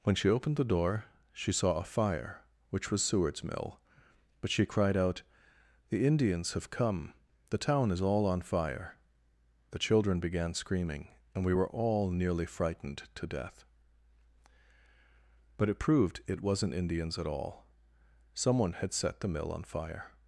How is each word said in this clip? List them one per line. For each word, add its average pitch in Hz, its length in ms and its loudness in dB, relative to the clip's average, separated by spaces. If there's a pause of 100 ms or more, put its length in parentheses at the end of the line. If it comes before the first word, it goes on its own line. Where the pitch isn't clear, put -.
When 101 120 4
she 98 140 4
opened 127 260 2
the 143 80 0
door, 98 420 0 (260)
she - 200 -4
saw 90 260 2
a 85 60 -4
fire, 95 600 -2 (280)
which - 180 -2
was 104 140 0
Seward's 87 400 0
Mill, - 360 -6 (640)
but - 80 -4
she - 160 4
cried 98 320 2
out, 92 240 2 (680)
"The 113 180 2
Indians 110 460 2
have - 180 -6
come, 101 420 -2 (380)
the 107 100 -2
town 139 300 2
is 87 100 0
all 101 240 4
on 92 160 2
fire." 82 560 -4 (720)
The - 160 -4
children 101 340 4
began 85 360 -2
screaming 85 540 -4 (260)
and 95 100 -2
we 92 80 4
were 92 180 2
all 107 420 0
nearly 87 360 0
frightened 82 560 -4 (140)
to - 100 -8
death - 380 -10 (1900)
but 107 100 4
it 101 120 -2
proved 131 480 4
it 92 120 -4
wasn't 98 320 0
Indians 82 460 -2
at 82 80 -4
all. 73 380 -6 (680)
Someone 120 420 2
had - 180 -4
set - 260 -2
the 104 100 -2
mill 80 220 -4
on 82 140 -8
fire. 80 480 -8 (160)